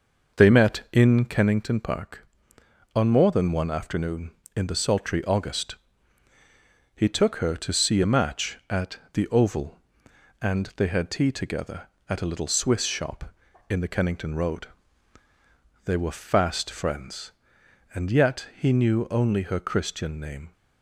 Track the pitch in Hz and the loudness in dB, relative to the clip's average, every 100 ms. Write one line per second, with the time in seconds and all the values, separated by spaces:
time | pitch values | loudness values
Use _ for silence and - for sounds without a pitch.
0 | _ _ _ - 101 120 107 - - 120 | _ _ _ 6 8 8 6 0 0 4
1 | 120 120 120 - 104 107 - 117 - - | 6 4 2 0 2 2 -2 -4 -4 -8
2 | - - _ _ _ - _ _ _ 113 | -8 -18 _ _ _ -20 _ _ _ 0
3 | 113 117 190 98 90 80 80 78 - 85 | 4 6 4 4 0 0 -2 -4 -4 -4
4 | 85 82 82 _ - - 90 90 - 98 | -2 -6 -10 _ -10 -6 -4 -2 0 -2
5 | - 87 - 98 71 - - - _ _ | 0 -4 0 0 -2 -8 -10 -14 _ _
6 | _ _ _ _ _ _ _ _ _ _ | _ _ _ _ _ _ _ _ _ _
7 | 107 - 214 - 85 85 - 90 - 101 | 0 2 0 0 -4 -4 -4 -2 0 2
8 | 95 131 76 - - - _ 95 92 - | 2 2 0 -4 -10 -10 _ -6 -6 -12
9 | _ - 98 117 113 78 71 - _ _ | _ -4 0 2 2 0 -8 -14 _ _
10 | _ _ _ _ 98 95 95 - 95 95 | _ _ _ _ -2 -2 -4 -2 -2 0
11 | 85 - 139 - - 76 82 - - _ | -4 -2 -2 -2 -6 -6 -8 -14 -16 _
12 | - 98 87 82 76 - 131 113 - - | -8 -6 -4 -6 -4 -2 0 0 -2 -6
13 | 78 - - _ _ _ _ 95 87 - | -8 -10 -16 _ _ _ _ -4 -2 -2
14 | 90 85 80 78 85 78 - _ _ _ | -2 -2 -6 -4 -4 -4 -12 _ _ _
15 | _ - _ _ _ _ _ _ - 87 | _ -20 _ _ _ _ _ _ -4 -2
16 | 85 - - 104 87 - - - 85 71 | -2 -8 0 2 2 -2 -10 -6 -6 -6
17 | 65 - - _ _ _ _ _ _ - | -12 -16 -18 _ _ _ _ _ _ -8
18 | 90 127 131 - - - 139 123 117 113 | 0 2 2 0 -16 -2 0 4 4 2
19 | - 117 120 101 90 90 - 101 - - | 0 0 2 0 -2 -4 -2 -4 -4 -8
20 | 80 76 76 69 80 _ _ _ | -8 -8 -10 -12 -14 _ _ _